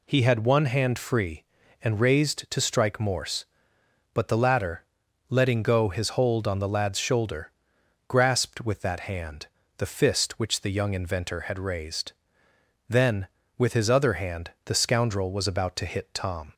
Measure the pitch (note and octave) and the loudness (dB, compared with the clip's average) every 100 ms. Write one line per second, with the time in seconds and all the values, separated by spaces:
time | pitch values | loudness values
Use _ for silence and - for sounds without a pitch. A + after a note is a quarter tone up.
0 | _ C#3+ B2 A#2 A2+ C#3+ D3 C#3 C3 A#2+ | _ 4 4 4 4 4 2 0 0 -2
1 | - B2 F2+ D#2 _ _ _ _ - G#2 | 0 0 0 -6 _ _ _ _ -2 2
2 | B2 C#3 D3 - - - - - G#2+ - | 4 4 2 -4 -6 -4 0 2 0 0
3 | G#2+ F2 C#2 - - _ _ _ _ _ | -4 -2 -6 -10 -10 _ _ _ _ _
4 | _ - - A2+ B2 B2+ F#2 E2 _ _ | _ -4 0 2 2 2 -2 -8 _ _
5 | _ _ _ B2 B2+ A#2 A2 A#2 A2 F2+ | _ _ _ 2 2 2 2 2 2 -2
6 | G2+ - B2+ A2+ G#2+ G2 G2 G#2 G#2 G2 | -4 0 0 0 -2 -2 -2 0 -2 -4
7 | - B2 G#2+ D#2 - _ _ _ _ _ | 0 0 0 -8 -12 _ _ _ _ _
8 | _ B2+ C3 B2 - - A#2 G2 F#2+ F2 | _ 4 4 2 -4 -6 -6 -4 -4 -6
9 | - F#2 D#2+ D2 - _ _ - F#2 - | -6 -8 -8 -14 -18 _ _ -8 -8 2
10 | C3+ - - - A2+ - G#2+ G2 G2+ F#2+ | 2 2 -4 -4 -4 -2 -2 -2 -2 -2
11 | F2 F#2 F2 E2+ - F2+ F#2+ F2 D#2+ - | -2 -4 -4 -8 -6 -6 -4 -6 -8 -8
12 | - _ _ _ _ _ _ _ _ A#2 | -10 _ _ _ _ _ _ _ _ 4
13 | B2+ G2+ F#2+ _ _ - A#2+ A#2+ G#2+ C3 | 4 2 -6 _ _ 0 2 2 4 4
14 | C#3 E2+ F#2 E2+ E2+ _ - - - A#2 | 4 0 -4 -6 -10 _ -4 -2 2 2
15 | A#2+ G2 F#2 G2+ G2 F#2 F#2 - E2+ G2 | 2 0 -2 -2 -2 -2 -2 -4 -6 -6
16 | - - G2 F2 D2+ | -8 -8 -6 -6 -12